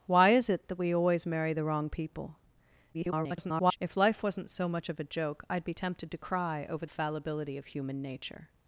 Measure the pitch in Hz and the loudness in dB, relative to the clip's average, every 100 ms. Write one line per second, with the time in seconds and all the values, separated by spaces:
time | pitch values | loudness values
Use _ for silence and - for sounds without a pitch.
0 | - 180 185 247 240 185 - 180 175 170 | 4 8 8 8 4 0 -2 -2 2 4
1 | 175 175 170 160 160 160 156 151 151 - | 4 4 2 -2 0 0 0 0 -2 -4
2 | 160 - 143 - _ _ _ _ _ 160 | -6 -8 -12 -14 _ _ _ _ _ -6
3 | 175 160 160 175 180 160 180 - 180 - | -2 0 -2 -4 -2 4 4 2 -4 4
4 | 202 220 208 190 - - 175 170 - 156 | 4 4 -2 -4 -4 -2 -2 -2 -4 -8
5 | 147 165 156 147 - 180 170 165 185 180 | -6 -4 -4 -6 -6 -4 -4 -4 -4 -6
6 | 160 165 - 185 175 151 143 156 165 - | -8 -10 -4 -2 0 -4 -4 -6 -6 -4
7 | 156 151 147 151 143 139 - 147 135 135 | -2 -2 -4 -4 -4 -8 -8 -6 -4 -4
8 | 135 131 - - 160 _ | -6 -8 -10 -12 -18 _